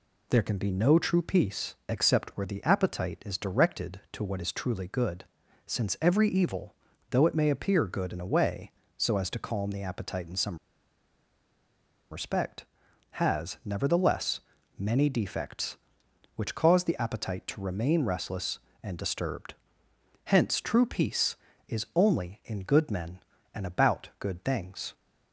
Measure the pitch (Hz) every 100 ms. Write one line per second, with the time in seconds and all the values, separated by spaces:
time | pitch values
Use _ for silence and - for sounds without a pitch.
0 | _ _ _ 123 - 98 98 95 117 160
1 | - 175 - 185 101 - - - - 104
2 | - 120 - - 95 98 139 196 - -
3 | 90 87 104 90 95 101 180 - 85 92
4 | _ - 101 95 90 - 127 98 90 -
5 | 113 87 - _ _ _ - - 107 -
6 | 170 190 214 185 175 95 87 _ _ _
7 | _ 127 160 156 151 139 - 190 98 101
8 | 92 87 90 156 120 87 - _ _ _
9 | - 101 95 - - 107 101 101 95 -
10 | 98 92 85 92 - 85 _ _ _ _
11 | _ _ _ _ _ _ _ _ _ _
12 | _ - - 190 - - - _ _ _
13 | _ - 160 78 85 - 104 101 139 170
14 | 185 - - - _ _ _ - 101 123
15 | 147 123 98 - 71 - - - _ _
16 | _ _ _ - 104 - 165 180 175 -
17 | - 107 - 92 - - 98 95 127 170
18 | 117 90 - 92 - - _ _ 104 87
19 | 85 - 82 73 - - _ _ _ _
20 | _ _ - 190 120 - - 233 247 -
21 | 127 - - - _ _ - 113 - 165
22 | 208 127 90 95 - 104 92 143 147 95
23 | 82 92 _ _ _ 107 95 87 131 92
24 | - _ 101 90 - 127 90 - - -
25 | _ _ _